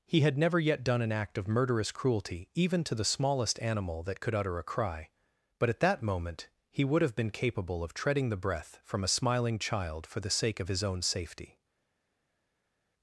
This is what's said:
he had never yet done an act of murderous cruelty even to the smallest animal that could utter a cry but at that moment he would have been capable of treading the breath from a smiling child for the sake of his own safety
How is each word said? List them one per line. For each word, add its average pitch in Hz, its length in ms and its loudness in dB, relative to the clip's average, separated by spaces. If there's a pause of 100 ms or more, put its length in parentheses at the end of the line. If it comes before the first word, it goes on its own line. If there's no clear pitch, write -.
he 170 160 4
had 147 160 4
never 170 220 4
yet 151 240 2
done 120 180 2
an 110 100 0
act 107 260 -2
of 98 100 -2
murderous 113 440 2
cruelty 104 600 -2
even 175 300 2
to 139 120 -2
the 107 100 -2
smallest 135 560 0
animal 95 420 -2
that 95 160 -6
could 110 160 -2
utter 98 220 0
a 82 60 -6
cry 82 460 -4 (500)
but 120 100 4
at 117 100 -2
that 185 240 2
moment 85 460 -4 (220)
he 143 140 2
would 156 180 4
have 127 120 0
been 110 160 0
capable 90 520 -2
of 82 100 -8
treading 139 360 0
the 107 80 0
breath 92 440 -4
from 101 220 -2
a 92 100 2
smiling 120 460 2
child 85 480 -4
for - 120 -6
the 101 100 -6
sake - 300 0
of 92 100 -4
his 95 140 0
own 92 180 -2
safety - 580 -6 (1400)